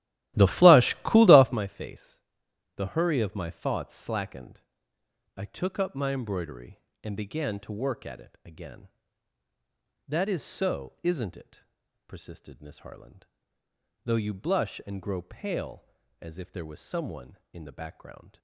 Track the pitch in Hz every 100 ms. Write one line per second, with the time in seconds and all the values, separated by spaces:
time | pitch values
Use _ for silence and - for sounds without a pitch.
0 | _ _ _ - 98 - 175 139 - -
1 | - 220 214 147 127 117 98 - 64 -
2 | - - _ _ _ _ _ - 92 156
3 | 175 147 101 101 85 - 139 101 71 -
4 | - 107 98 71 57 - _ _ _ _
5 | _ _ _ - 101 - 185 - 190 135
6 | 139 135 110 92 78 62 62 - _ _
7 | 110 104 101 151 139 101 - 104 135 120
8 | 73 60 57 - 85 80 80 53 95 _
9 | _ _ _ _ _ _ _ _ _ _
10 | - 151 196 175 - - 190 82 65 _
11 | 175 165 101 - - - _ _ _ _
12 | - 87 - 82 - 65 73 76 64 50
13 | 57 95 - _ _ _ _ _ _ _
14 | 117 117 104 95 160 185 107 - - 98
15 | 101 95 - - 208 151 73 57 _ _
16 | _ _ 85 82 90 92 78 73 - 170
17 | 139 76 64 - _ 87 73 71 80 -
18 | - - 92 -